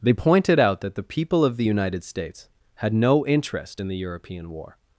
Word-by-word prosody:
They 125 - +5
pointed 165 - +4
out 100 -6 +3
that 100 -1 -8
the 100 - -7
people 160 - -1
of 125 -5 +2
the 120 - -1
United 95 -5 -1
States - - -11 0.3
had 110 0 -3
no 130 +6 +3
interest 145 -7 -2
in 100 - -6
the 95 - -6
European 90 -1 -10
War. 80 -1 -15
110 Hz, 205 wpm, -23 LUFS, 95-145 Hz, 0.3 s, They